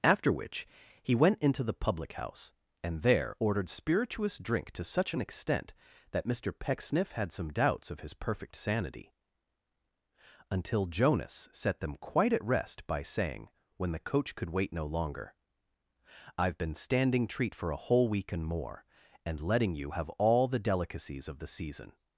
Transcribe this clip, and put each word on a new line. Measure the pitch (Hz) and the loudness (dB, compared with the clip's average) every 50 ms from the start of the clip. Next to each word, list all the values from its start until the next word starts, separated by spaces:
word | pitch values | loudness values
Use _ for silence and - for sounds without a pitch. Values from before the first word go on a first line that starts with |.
| - | 8
After | 143 196 - - 143 | 6 6 6 4 2
which, | 90 65 - - - - - - - - - - - _ | 2 2 -2 -6 -8 -10 -10 -10 -20 -20 -20 -20 -20 _
he | _ - 123 | _ 2 6
went | 113 143 185 220 - | 8 8 6 6 6
into | 151 143 131 - 127 | 4 4 4 4 0
the | 110 104 | -2 -2
public | _ - - 92 80 76 - - | _ 0 0 0 0 -6 -8 -6
house, | - 58 53 - - - - _ _ _ _ _ _ - | -8 -8 -4 -4 -4 -6 -6 _ _ _ _ _ _ -4
and | 85 82 78 | -4 -4 2
there | 80 123 120 82 65 57 50 _ | 4 4 4 4 2 -4 -4 _
ordered | 113 107 101 101 92 82 | 0 2 2 2 0 -2
spirituous | - - _ 151 160 202 247 - - - 208 208 - - | -6 -4 _ 2 2 2 2 0 -2 -2 -2 -2 -2 -4
drink | 98 110 117 98 - - | -2 0 0 0 0 -4
to | - - - | -8 -4 -2
such | - - 180 185 - | 0 2 2 0 0
an | - 151 | -2 -4
extent, | 107 - - - - - 143 80 - - - _ _ - - - _ _ | -4 -4 -6 -6 -2 0 0 0 -2 -6 -20 _ _ -20 -20 -20 _ _
that | - 90 - | -2 -2 0
Mister | 117 123 - - 101 | 2 -2 0 0 -2
Pecksniff | 85 _ - - 131 - - - 143 165 196 - | -4 _ -2 -2 -2 -2 -2 0 0 0 0 0
had | - 117 107 87 | -2 -4 -4 -4
some | - - 85 78 | -2 -4 -4 -4
doubts | 73 113 131 139 78 - - - | 0 2 2 2 2 0 -6 -10
of | 80 - | -10 -8
his | - 76 | -8 -10
perfect | - _ - - 107 - - - - | -8 _ -4 -4 -4 -4 -6 -10 -8
sanity, | - - 110 107 113 95 67 - - - _ _ _ _ _ _ _ _ _ _ _ _ _ _ _ _ _ _ _ _ _ _ _ - - - - - _ | -6 -2 -2 0 0 -2 -4 -8 -12 -18 _ _ _ _ _ _ _ _ _ _ _ _ _ _ _ _ _ _ _ _ _ _ _ -20 -20 -20 -20 -8 _
until | 101 92 85 - - 107 98 | -4 -4 -2 0 0 0 0
Jonas | 87 82 95 120 151 143 90 62 - - - - - | 0 2 4 4 4 4 2 0 -4 -6 -6 -6 -6
set | - - - 101 92 _ | -6 -2 0 0 0 _
them | - 76 71 | -4 -6 -6
quite | - - - - 156 202 247 | -8 -12 -2 2 2 2 4
at | 233 - | 2 0
rest | 92 110 127 92 - - - - - | 0 0 0 0 0 -4 -10 -12 -6
by | - 80 73 | -4 -4 -4
saying, | 71 - - - 95 78 60 53 57 - _ _ _ _ _ | -4 -4 -2 -2 -2 -2 -4 -8 -12 -16 _ _ _ _ _
when | _ 92 87 | _ -2 -2
the | 82 82 | -2 -4
coach | _ - - 143 139 - - | _ 0 0 0 0 -2 -6
could | - - 82 | -6 -8 -2
wait | 80 95 98 - | -2 -2 -2 -2
no | - 85 78 | -2 -4 -4
longer: | 76 78 82 82 76 69 - 52 - _ _ _ _ _ _ _ _ _ _ _ _ _ _ _ - - - - - _ | -2 0 -2 -2 -2 -4 -8 -12 -12 _ _ _ _ _ _ _ _ _ _ _ _ _ _ _ -20 -20 -20 -20 -12 _
'I've | - 90 92 87 | 0 0 0 0
been | _ 85 80 76 | _ -4 -4 -2
standing | - - - 131 127 131 131 123 123 117 | -4 -2 2 2 4 4 4 4 2 2
treat | 101 - - 127 104 | 0 0 -2 -2 -2
for | - - - 85 | -2 -4 -4 -4
a | 73 - | -4 -4
whole | - - 120 123 123 | 2 4 4 4 4
week | 113 107 101 95 - | 4 2 -2 -2 -2
and | - 85 80 | -4 -4 -2
more, | 80 85 82 67 55 - - _ _ _ _ _ _ _ - _ | -2 -2 -4 -4 -6 -10 -14 _ _ _ _ _ _ _ -8 _
and | 82 80 73 | -6 -4 -2
letting | 76 87 107 120 117 98 82 | 0 0 2 2 2 2 0
you | 73 69 71 | -2 -6 -6
have | - 90 78 76 | -4 -6 -6 -6
all | - - 104 110 117 123 131 | -2 2 4 4 6 4 4
the | 123 131 120 | 2 0 -2
delicacies | 101 107 98 92 87 - - 87 - - 71 67 - | 0 2 2 2 0 -2 -4 -8 -6 -6 -8 -8 -8
of | - 73 71 | -8 -8 -8
the | 80 | -6
season. | - - - 85 76 69 - 58 50 _ _ _ _ _ | -6 -6 -4 -4 -6 -6 -8 -12 -14 _ _ _ _ _